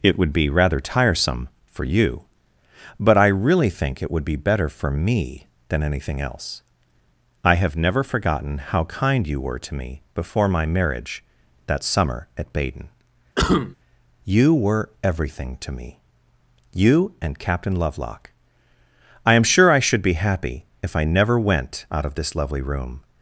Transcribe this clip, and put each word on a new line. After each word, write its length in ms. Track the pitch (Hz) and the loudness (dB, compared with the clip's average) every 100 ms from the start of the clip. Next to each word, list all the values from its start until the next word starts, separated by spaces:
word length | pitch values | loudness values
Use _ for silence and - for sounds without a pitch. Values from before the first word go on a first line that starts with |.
It 140 | 101 92 | 4 2
would 160 | 85 | 0
be 160 | 78 73 | 2 2
rather 300 | 78 90 71 | 2 2 0
tiresome 680 | - 123 123 82 - 62 62 _ _ | -2 0 2 2 -2 -4 -10 _ _
for 140 | - | -8
you; 400 | 67 95 92 58 _ _ _ _ _ - - - | -2 0 0 -2 _ _ _ _ _ -20 -20 -2
but 180 | 101 104 | 4 6
I 100 | 101 | 6
really 420 | 98 117 185 113 | 4 2 2 0
think 320 | - 71 67 | -2 -6 -4
it 100 | 92 | -4
would 140 | 80 | -4
be 100 | 73 | -4
better 320 | 73 85 107 78 | -4 -2 0 -2
for 220 | - 73 | -4 -4
me 600 | 71 92 120 65 65 _ _ _ | -2 0 0 -4 -10 _ _ _
than 140 | 78 | -2
anything 360 | 76 69 - 69 | -2 -4 -6 -6
else. 440 | 69 - - - _ _ _ _ _ _ _ _ | -8 -10 -16 -16 _ _ _ _ _ _ _ _
I 120 | - | 2
have 200 | 87 90 | 4 2
never 280 | 80 85 120 | 0 0 0
forgotten 540 | 139 117 98 73 71 71 | -2 -2 -2 -2 -4 -8
how 260 | - 85 | -4 -2
kind 420 | 82 - 131 135 78 | -2 -2 0 0 -2
you 120 | 71 | -4
were 200 | 65 64 | -4 -8
to 160 | - | -8
me 260 | 71 64 65 _ | -10 -10 -14 _
before 320 | - 85 113 101 | -8 -4 0 2
my 180 | 87 | 2
marriage 580 | 78 90 85 60 - - _ _ _ _ - | 0 0 0 -2 -8 -14 _ _ _ _ -6
that 160 | 73 | -4
summer 440 | - - 80 60 - | -2 -2 -2 -4 -10
at 160 | - 73 | -12 -6
Baden. 380 | 78 67 67 - _ _ _ _ - - 180 127 - _ _ _ _ | -4 -6 -8 -18 _ _ _ _ -2 2 0 -2 -14 _ _ _ _
You 280 | - 104 139 | 0 4 6
were 360 | 160 101 107 - _ | 4 2 0 -4 _
everything 540 | 95 85 73 - 64 69 | -4 -2 -4 -6 -10 -10
to 100 | - | -10
me 260 | 65 60 - _ _ _ _ _ _ _ | -10 -12 -18 _ _ _ _ _ _ _
you 420 | 90 107 156 190 _ | 2 4 4 0 _
and 200 | 80 73 | -8 -6
Captain 340 | - 90 98 | -4 -4 -2
Lovelock. 560 | 92 80 73 60 55 - _ _ _ _ _ _ _ _ - - | -2 -2 -4 -10 -12 -20 _ _ _ _ _ _ _ _ -2 4
I 80 | |
am 80 | 117 | 4
sure 300 | 113 - 185 | 6 6 6
I 80 | 143 | 6
should 220 | - 117 | 2 2
be 100 | 95 | 2
happy 520 | 82 101 95 64 65 _ _ | 0 0 0 -4 -8 _ _
if 140 | - | -4
I 100 | 82 | 0
never 360 | 78 90 107 120 | 2 2 4 2
went 460 | 104 82 65 - - | 2 0 -2 -14 -8
out 160 | 76 71 | -4 -4
of 80 | |
this 220 | 71 76 78 | -6 -6 -4
lovely 260 | 71 71 | -4 -4
room. 380 | 67 69 62 64 _ _ | -4 -6 -6 -12 _ _